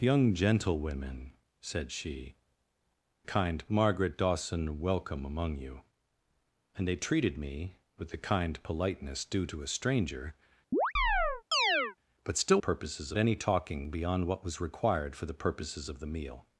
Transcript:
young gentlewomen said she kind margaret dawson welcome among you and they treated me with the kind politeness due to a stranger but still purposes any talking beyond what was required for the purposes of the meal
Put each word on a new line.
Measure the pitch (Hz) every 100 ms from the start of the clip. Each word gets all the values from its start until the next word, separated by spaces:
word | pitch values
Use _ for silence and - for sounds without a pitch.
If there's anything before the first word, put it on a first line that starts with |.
young | 120 139 123
gentlewomen | 87 101 110 - 80 76 69 67 65 65 - _ _
said | - 85 67
she | - - 67 65 - _ _ _ _ _ _ _ _
kind | - 104 87 80 -
margaret | 107 110 92 92 -
dawson | 92 85 - 85 78 76
welcome | 87 92 - 76
among | 69 78 82 69
you | 65 67 _ _ _ _ _ _ _ _ _ -
and | 90
they |
treated | 90 - 160 117 -
me | 73 71 92 - _ -
with | -
the | 80
kind | - 98 87 80
politeness | - 80 95 92 67 71
due | - 101 87
to | 78
a | 69
stranger | - 123 131 82 65 73 - _ _ _ - 932 1077 960 784 622 508 _ 605 453 330 247 - _ _ -
but | -
still | - 98
purposes | - 87 78 - 78 104
any | 113 107
talking | - 92 - 73 71
beyond | 82 85 92 87
what | 92
was | 90 80
required | 85 - 113 85 73 69
for | 80
the |
purposes | 78 95 - 76 - 76
of | 73
the | 76
meal | 80 69 62 _